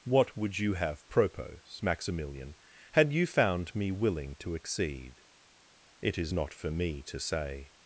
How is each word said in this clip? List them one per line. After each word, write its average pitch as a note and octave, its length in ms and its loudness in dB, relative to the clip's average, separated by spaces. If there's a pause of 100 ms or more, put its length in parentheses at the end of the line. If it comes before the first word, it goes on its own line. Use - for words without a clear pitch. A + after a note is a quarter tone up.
"What B2+ 320 4
would G#2 220 -2
you G#2 160 0
have F2 360 -4
propos, - 720 0
Maximilian, D2+ 720 -4 (360)
had D3+ 200 6
you E3+ 140 2
found F#2 500 2
me G2+ 160 0
willing E2 440 0
to E2+ 200 -6
accede?" C2+ 680 -6 (760)
"It - 180 -2
is E2+ 160 -2
not D#2 220 -2
for - 180 -6
me D#2+ 320 -2
to - 160 -10
say." C#2 540 -6 (120)